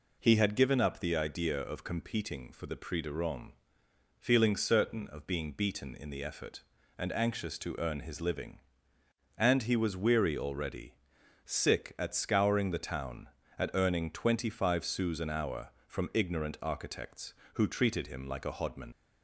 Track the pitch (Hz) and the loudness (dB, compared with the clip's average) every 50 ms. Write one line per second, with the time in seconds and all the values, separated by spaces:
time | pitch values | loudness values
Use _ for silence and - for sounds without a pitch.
0 | _ _ _ _ - 113 113 107 110 104 104 117 131 127 139 131 107 92 - - | _ _ _ _ 6 8 8 8 8 4 6 4 4 4 6 4 4 2 0 0
1 | - 85 82 80 78 78 - 87 85 78 73 69 64 52 76 - - - 87 85 | -2 0 2 2 0 0 -2 0 0 0 0 0 -2 -4 -6 -8 -4 -4 -4 -4
2 | - - - 110 101 - 82 67 62 58 - - 87 76 80 - - - 92 85 | -4 -2 -4 -4 -2 -2 -8 -8 -8 -12 -12 -12 -8 -8 -8 -8 -6 -4 -4 -2
3 | 73 73 71 80 85 82 71 60 57 55 - _ _ _ _ _ _ _ _ _ | -2 -2 -2 -2 -2 -2 -2 -4 -8 -14 -18 _ _ _ _ _ _ _ _ _
4 | _ _ _ _ - - 120 117 110 107 101 - - - 117 107 101 - - - | _ _ _ _ 0 4 4 6 6 4 4 0 2 4 4 4 4 2 -4 -10
5 | - - - 73 - - 92 82 80 76 69 - 104 101 - - - 67 60 - | -10 -10 -12 -14 -4 -2 -2 -2 -2 -4 -4 -2 -2 -2 -2 -4 -10 -10 -10 -10
6 | 69 73 71 69 69 73 - - - 55 - - _ _ _ _ _ _ _ - | -8 -8 -6 -6 -6 -8 -8 -10 -12 -12 -12 -16 _ _ _ _ _ _ _ -6
7 | 90 92 - 107 117 117 113 - - 80 - - - 90 73 - 82 80 76 71 | -6 -4 0 0 0 0 0 -2 -6 -6 -8 -6 -6 -6 -4 -2 -2 -2 -2 -4
8 | - 78 73 76 82 87 82 71 62 55 - - _ _ _ _ _ _ _ _ | -6 -8 -8 -2 -2 -2 -2 -2 -6 -12 -12 -18 _ _ _ _ _ _ _ _
9 | _ _ _ _ _ _ _ - 107 123 131 135 110 117 123 113 110 107 92 92 | _ _ _ _ _ _ _ 0 2 4 4 2 2 2 2 2 2 0 0 2
10 | 95 117 120 113 101 85 73 62 65 71 69 71 71 67 60 60 58 60 _ _ | 2 4 4 6 4 4 2 0 -2 -2 -2 -2 -4 -4 -6 -8 -14 -14 _ _
11 | _ _ _ _ _ _ _ _ _ - - - - 156 110 - - - - - | _ _ _ _ _ _ _ _ _ -6 -4 0 4 4 4 4 2 -10 -6 -6
12 | 87 85 - - - - 104 98 101 104 104 101 98 95 85 80 - - 82 76 | -4 -4 -2 -6 -2 2 4 4 6 6 4 4 2 2 0 -2 -2 -4 -4 -4
13 | 67 64 60 53 52 - _ _ _ _ - - 92 85 - 95 92 92 90 85 | -4 -6 -8 -12 -14 -16 _ _ _ _ -4 -4 -4 0 2 2 2 4 2 2
14 | 82 80 - - - 117 117 110 - 110 - - 101 90 87 87 - - - - | 0 -2 -6 0 2 2 2 2 0 -4 -2 0 2 2 2 2 0 -4 -2 0
15 | 95 87 82 76 80 78 78 78 76 67 62 57 - - _ _ _ _ - - | 0 0 0 -2 -2 -2 -2 -2 -2 -2 -4 -6 -8 -12 _ _ _ _ -4 -4
16 | 90 - - 113 101 85 87 80 76 76 73 - - 78 76 - - - - - | -4 0 0 0 0 0 -2 -2 -2 -4 -6 -4 -4 -4 -4 -4 -6 -10 -10 -10
17 | 60 - - - - - - _ - - _ - 110 - - - 127 117 - 90 | -10 -12 -12 -14 -14 -16 -16 _ -20 -10 _ 0 0 0 2 2 0 2 2 0
18 | 71 69 71 65 67 67 67 69 - 76 71 - 80 73 - 67 62 58 60 _ | -4 -4 -8 -8 -6 -6 -6 -4 -4 -6 -4 -2 -4 -4 -4 -8 -12 -14 -14 _
19 | _ _ _ _ | _ _ _ _